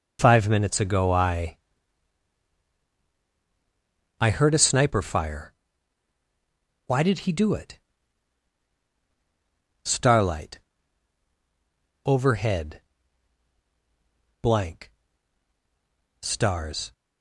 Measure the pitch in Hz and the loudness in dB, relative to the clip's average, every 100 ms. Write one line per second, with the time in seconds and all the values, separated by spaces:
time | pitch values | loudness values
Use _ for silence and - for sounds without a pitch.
0 | _ - 127 117 104 107 101 - 98 98 | _ 2 6 6 4 0 0 -2 -2 0
1 | 92 90 90 87 85 - _ _ _ _ | 2 2 0 -2 -8 -12 _ _ _ _
2 | _ _ _ _ _ _ _ _ _ _ | _ _ _ _ _ _ _ _ _ _
3 | _ _ _ _ _ _ _ _ _ _ | _ _ _ _ _ _ _ _ _ _
4 | _ _ 117 - 147 151 - 151 143 110 | _ _ -2 2 2 2 2 2 0 -2
5 | - 95 78 76 - _ _ _ _ _ | -2 -4 -4 -12 -16 _ _ _ _ _
6 | _ _ _ _ _ _ _ _ - 127 | _ _ _ _ _ _ _ _ -2 0
7 | 175 196 - 156 214 143 - - _ _ | 2 0 -4 -2 -2 -2 -8 -20 _ _
8 | _ _ _ _ _ _ _ _ _ _ | _ _ _ _ _ _ _ _ _ _
9 | _ _ _ _ _ _ _ _ - - | _ _ _ _ _ _ _ _ -8 -2
10 | 127 117 95 80 - - _ _ _ _ | 2 4 2 -4 -12 -20 _ _ _ _
11 | _ _ _ _ _ _ _ _ _ _ | _ _ _ _ _ _ _ _ _ _
12 | - 135 135 110 110 90 78 - _ _ | -2 0 2 0 -2 -2 -6 -14 _ _
13 | _ _ _ _ _ _ _ _ _ _ | _ _ _ _ _ _ _ _ _ _
14 | _ _ _ _ 120 110 90 - - _ | _ _ _ _ 0 0 -2 -12 -20 _
15 | _ _ _ _ _ _ _ _ _ _ | _ _ _ _ _ _ _ _ _ _
16 | _ _ - - 107 87 78 - - _ | _ _ -10 -2 -2 -2 -8 -10 -14 _
17 | _ _ | _ _